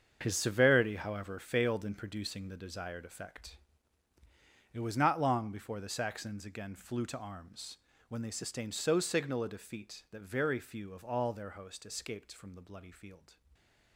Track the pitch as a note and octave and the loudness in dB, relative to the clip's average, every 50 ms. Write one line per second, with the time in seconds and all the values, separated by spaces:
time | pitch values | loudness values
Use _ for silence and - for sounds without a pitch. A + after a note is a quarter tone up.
0 | _ _ _ _ - A#2 G2 - - A#2 G2 A2 B2+ C3+ C#3 B2+ A2+ G#2+ G#2 F#2 | _ _ _ _ -2 0 0 2 2 2 8 8 10 10 10 10 8 6 0 -4
1 | F2 G#2 G#2 G2+ G2 F#2+ F#2+ F#2 - - - A#2+ A#2+ A#2+ A2+ G#2+ G2+ G#2 G2+ - | -4 -4 -4 -4 -6 -6 -8 -10 -6 0 4 4 4 4 2 0 -2 -4 -4 -4
2 | - G2+ G2+ G#2+ G2+ - - G2 F#2+ F#2 F#2+ F2 F#2+ F#2 F2 F#2+ F2+ F2+ F2 F2 | -6 -6 -4 -4 -4 -4 -6 -6 -8 -8 -8 -8 -10 -8 -6 -6 -6 -6 -6 -8
3 | E2+ F2 - - G2 - - - - - - - _ _ _ _ _ _ _ _ | -10 -12 -10 -12 -12 -12 -12 -16 -16 -16 -16 -18 _ _ _ _ _ _ _ _
4 | _ _ _ _ - - _ _ _ _ _ _ _ _ - A#2+ A#2 A#2 G2+ B2 | _ _ _ _ -20 -20 _ _ _ _ _ _ _ _ -6 -4 -2 0 4 6
5 | C#3+ E3 D#3 E3 D3 C3 B2 A#2 A2 G#2+ G2 G2+ - - A2 G#2 G2 G2 - - | 6 6 6 6 6 6 6 4 2 -2 -6 -8 -6 -6 -6 -6 -4 -4 -2 0
6 | A#2 G#2+ - - - A2 G#2 G2 G2 G#2 F#2 A2 G2+ G2 F#2+ - - - B2 A#2+ | -2 -2 -2 -4 -8 -6 -6 -6 -8 -8 -8 -8 -8 -8 -8 -10 -6 -2 0 0
7 | A#2+ A2+ - A#2+ G#2+ G2+ G2+ F2 E2 F2 F#2+ - - - - _ _ _ _ _ | 0 0 -4 -6 -6 -8 -10 -10 -12 -14 -14 -12 -12 -12 -14 _ _ _ _ _
8 | _ _ A#2+ A#2 A#2 A2+ G#2+ - A2+ - - B2 A2+ G#2+ G2+ - - D#3 D#3+ F3+ | _ _ -6 -4 -4 -4 -4 -6 -6 -4 -4 -4 -4 -4 -4 2 4 6 6 6
9 | F3 - - E3 D3 C#3 C3 A#2+ A2+ G#2+ G#2 G2 - - - A2 G2+ - - - | 6 4 2 2 2 2 0 0 0 -2 -4 -10 -10 -10 -10 -10 -10 -12 -16 -16
10 | - _ - A2 G2+ F#2 A2 B2+ D3 D#3 C3+ A#2 - - - A2 G2+ F#2+ F#2 F#2 | -16 _ -14 -12 -10 -2 0 2 2 2 2 0 -4 -6 -8 -8 -6 -8 -10 -10
11 | G#2 A#2+ B2 B2 B2 A#2+ A2 G#2 G#2 G2 - G2+ F#2+ F#2 - - - G#2 - - | -6 -2 0 2 2 2 0 -2 -8 -8 -10 -10 -14 -14 -14 -14 -12 -10 -10 -8
12 | - - A2+ G2+ - - - - - G2 F#2 F#2 F2+ - G2 F#2+ F2+ F#2 E2+ - | -6 -6 -8 -8 -8 -14 -18 -16 -14 -14 -14 -14 -14 -12 -14 -14 -14 -14 -16 -16
13 | - G2 F#2+ E2 D#2 - - _ _ _ - _ _ _ _ _ _ _ _ | -16 -16 -16 -18 -20 -20 -20 _ _ _ -20 _ _ _ _ _ _ _ _